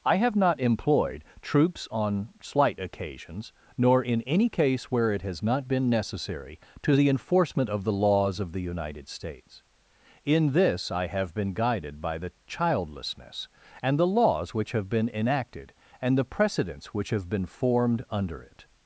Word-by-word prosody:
I - - +4
have 235 +3 +2
not 180 -6 +4
employed 125 +4 +2 0.2
troops 160 +5 +2
on 105 -1 -2
slight - - +2
occasions, 105 +8 -10 0.2
nor 125 +1 +6
in 120 -2 0
any 170 - +2
case 135 - +1
where 115 -3 +1
it 100 -1 -3
has 95 -4 -6
not 130 +5 0
been 130 -1 +1
necessary 115 -4 -3 0.3
to 145 - +4
the 140 +1 +6
enforcement 135 -2 +2
of 105 -1 -3
the 110 +1 0
laws 100 -1 +3
of 90 -5 -5
the 95 - -4
United 75 -5 -7
States. - - -12 0.6
In 150 0 +3
this 155 - +3
I 90 0 -2
have 95 -1 -3
been 100 -1 -3
guided 90 -10 -2
by 80 -1 -3
the 90 +1 -8 0.2
Childlessness 130 - -3 0.3
and 135 +4 +1
the 175 - +5
laws 220 - +2
which 110 0 -3
have 105 -5 -2
been 115 +1 +1
enacted 115 - -3 0.3
and 130 +1 +2
the 135 - +2
precedents 210 - -2
which 105 -2 -4
have 105 -6 -2
been 95 -1 -2
formed 120 +4 +1
under 95 - -4
it. - - -24
115 Hz, 170 wpm, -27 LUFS, 100-135 Hz, 0.6 s, nor